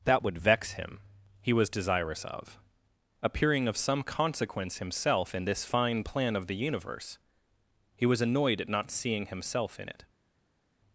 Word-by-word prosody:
That 130 0 +5
would 90 -4 -2
vex 110 +7 +4
him; 95 - -10 0.4
he 120 - +1
was 110 -3 +4
desirous 90 -6 -1
of - - -11 0.6
appearing 150 -4 +2
of 110 -2 -1
some 140 0 +2
consequence 120 - -2
himself 90 0 0
in 95 -1 -3
this 100 0 0
fine 120 -3 +1
plan 125 -5 -1
of 95 -2 -4
the 100 - -4
universe, 125 - -5 0.8
he 120 - +2
was 125 -1 +4
annoyed 120 0 +3
at - - -5
not 105 0 -1
seeing 110 -6 -1
himself 90 -2 -4
in - - -11
it. - - -13
110 Hz, 160 wpm, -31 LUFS, 95-125 Hz, 0.8 s, That